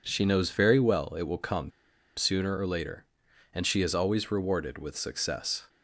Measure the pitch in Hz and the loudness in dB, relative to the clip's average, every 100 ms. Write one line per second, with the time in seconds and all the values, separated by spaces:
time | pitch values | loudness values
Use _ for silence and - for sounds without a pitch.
0 | - - 98 98 90 - 104 131 117 90 | -6 0 4 4 2 4 6 6 6 2
1 | 69 82 85 87 - 92 76 _ _ _ | -2 -6 -4 -4 -2 -4 -4 _ _ _
2 | _ - - 95 95 98 95 87 76 - | _ -4 0 0 0 -2 -2 -2 -4 -10
3 | _ _ _ _ _ 90 85 101 90 87 | _ _ _ _ _ -4 0 2 2 2
4 | 95 107 101 104 95 90 76 - 76 - | 2 0 0 -2 0 -2 -2 -8 -10 -8
5 | - - - - - - - _ | -8 -6 -4 -4 -6 -8 -8 _